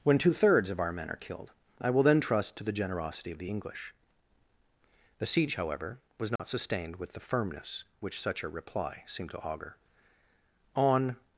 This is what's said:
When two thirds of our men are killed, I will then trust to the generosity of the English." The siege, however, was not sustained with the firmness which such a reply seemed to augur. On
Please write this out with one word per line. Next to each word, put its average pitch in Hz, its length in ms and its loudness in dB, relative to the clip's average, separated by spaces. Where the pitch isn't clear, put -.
When 143 140 8
two 170 160 6
thirds 139 380 6
of 90 80 -4
our 85 120 0
men 82 200 -8
are 82 60 -6
killed, - 340 -12
I 123 120 0
will 131 100 6
then 151 200 8
trust 107 340 0
to - 80 -12
the 107 80 -2
generosity 90 600 -4
of 82 60 -10
the 90 140 -8
English." - 440 -8
The - 80 -2
siege, 160 300 2
however, 85 420 -4
was 110 120 -2
not 113 160 -2
sustained 85 500 -4
with 90 180 -10
the 107 60 -10
firmness - 640 -4
which - 220 -6
such - 240 -4
a 80 40 -6
reply 80 560 -8
seemed - 260 -8
to 87 80 -10
augur. 78 380 -8
On 131 400 2